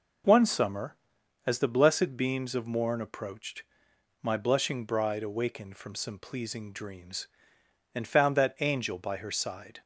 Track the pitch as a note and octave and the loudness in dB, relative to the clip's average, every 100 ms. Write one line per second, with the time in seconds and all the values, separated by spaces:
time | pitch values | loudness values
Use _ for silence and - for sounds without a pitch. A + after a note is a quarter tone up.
0 | _ _ - A#3 A#3 - G#2+ G2+ B2 _ | _ _ 6 8 6 2 0 -2 -8 _
1 | _ _ _ _ - A#2+ C3+ A#2+ D3+ - | _ _ _ _ -4 0 0 6 6 6
2 | E3+ B2 C3 C3 B2+ B2+ A2+ A#2 A#2 A#2 | -2 0 -2 -2 -4 -4 -2 -2 0 -2
3 | G#2+ - G#2 G#2 - - - _ _ _ | -6 -8 -10 -10 -14 -14 -20 _ _ _
4 | _ _ A#2 A2 A2+ C#3 - C3 A2 A2 | _ _ -2 0 2 2 2 -4 -2 0
5 | G#2+ G#2+ G#2+ G#2+ A#2+ - G2 G2 G#2+ G2 | 0 -2 -4 -2 -4 -4 -14 -14 -12 -10
6 | - G2+ - C3 A2+ A#2+ G#2 G2+ G#2 F#2 | -8 -10 -10 -8 -6 -8 -10 -10 -12 -12
7 | F2+ F#2+ - _ _ _ _ _ _ A#2+ | -10 -12 -12 _ _ _ _ _ _ -8
8 | A2 D3+ C#3+ C#3 C3 - D3 C#3 A2+ F2+ | 2 4 6 4 2 0 -2 0 -2 -4
9 | G2 F#2+ G2+ - - F#2 G2+ - | -4 -6 -6 -6 -6 -8 -14 -18